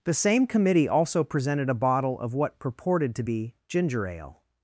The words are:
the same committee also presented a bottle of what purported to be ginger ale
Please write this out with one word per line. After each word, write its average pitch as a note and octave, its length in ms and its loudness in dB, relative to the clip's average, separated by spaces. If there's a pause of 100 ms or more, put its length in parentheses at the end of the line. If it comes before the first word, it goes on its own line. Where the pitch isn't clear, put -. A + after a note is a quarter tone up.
the E3+ 120 -2
same A#3 320 2
committee F#3 400 4
also D#3 360 0
presented C#3 460 -2
a C3 60 0
bottle C3 440 0
of A#2 140 -6
what C#3 240 -2
purported C#3+ 580 -2
to B2 80 -4
be A2+ 340 -4 (120)
ginger B2+ 400 -2
ale D#2+ 360 -14 (200)